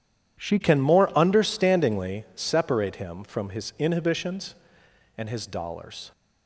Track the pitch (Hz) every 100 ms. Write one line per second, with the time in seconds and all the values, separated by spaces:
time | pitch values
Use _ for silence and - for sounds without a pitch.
0 | _ _ _ _ - 202 - 143 135 180
1 | 196 147 175 208 202 - 185 185 139 101
2 | 92 101 - - - 160 160 120 101 -
3 | 95 87 104 - 101 104 - - 151 170
4 | 165 160 180 190 - - _ _ _ _
5 | _ - 110 117 98 95 85 85 - -
6 | - _ _ _